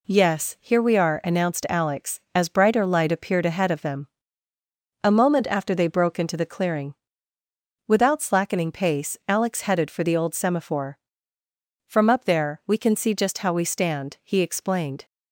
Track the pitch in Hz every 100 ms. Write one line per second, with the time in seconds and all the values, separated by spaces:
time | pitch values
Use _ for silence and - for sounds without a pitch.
0 | - 196 180 156 - - - 233 233 214
1 | 165 156 180 175 175 - - 170 160 139
2 | - - _ 180 170 - 202 226 190 175
3 | 160 165 - 185 170 165 190 156 151 139
4 | 143 _ _ _ _ _ _ _ _ _
5 | 208 208 269 294 226 202 - 180 170 180
6 | 175 - 165 165 165 - 180 156 139 -
7 | _ _ _ _ _ _ _ _ - 214
8 | 247 302 - 190 202 190 165 - 185 147
9 | 147 - - 202 233 - - 180 151 -
10 | 170 165 165 - 185 175 - 147 139 143
11 | _ _ _ _ _ _ _ _ _ 220
12 | 214 254 - 165 147 151 - 220 226 214
13 | 226 202 190 - 196 170 170 - 175 147
14 | 139 - _ 190 175 - - 185 151 139
15 | - _ _